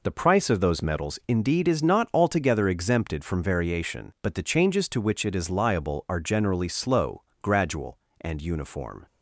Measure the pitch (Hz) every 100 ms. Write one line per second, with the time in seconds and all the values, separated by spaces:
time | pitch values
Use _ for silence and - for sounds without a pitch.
0 | - - - 196 - 104 90 82 82 76
1 | 73 - - 117 110 165 170 160 160 202
2 | 233 160 170 170 135 110 98 87 90 120
3 | - 78 - 90 87 87 85 85 85 113
4 | 104 - 101 87 92 160 185 190 185 123
5 | 104 104 107 92 85 92 113 90 76 73
6 | - 87 82 110 104 90 90 - 127 127
7 | 69 50 _ _ 98 101 87 78 65 -
8 | _ _ 82 78 80 82 69 73 58 50
9 | 50 _